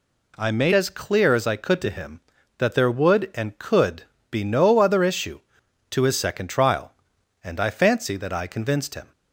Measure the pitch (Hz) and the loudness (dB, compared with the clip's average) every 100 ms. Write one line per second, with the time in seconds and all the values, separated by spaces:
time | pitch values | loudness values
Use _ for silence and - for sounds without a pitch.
0 | _ _ _ - 110 110 147 202 185 - | _ _ _ -4 -2 0 2 2 0 -12
1 | - 208 185 120 110 107 - 180 110 95 | -2 2 4 4 0 -4 -2 -2 -2 -8
2 | 76 78 _ _ _ _ 120 135 127 123 | -14 -18 _ _ _ _ -2 2 0 2
3 | 160 208 - - 107 - - 208 101 85 | 2 2 0 -6 -8 -8 0 2 2 -2
4 | - _ _ 110 101 120 190 226 196 196 | -20 _ _ -4 -2 2 4 4 4 2
5 | 180 180 - 73 _ _ _ _ _ - | 0 -2 -10 -12 _ _ _ _ _ 0
6 | 131 127 92 - 92 - 131 85 69 _ | 0 0 -4 -6 -6 0 2 0 -6 _
7 | _ _ _ _ 92 87 104 - 196 240 | _ _ _ _ -12 -4 -4 2 2 2
8 | - 98 98 87 90 113 110 143 - - | -4 -8 -6 -8 -6 -6 -2 -2 -4 -14
9 | - _ _ | -18 _ _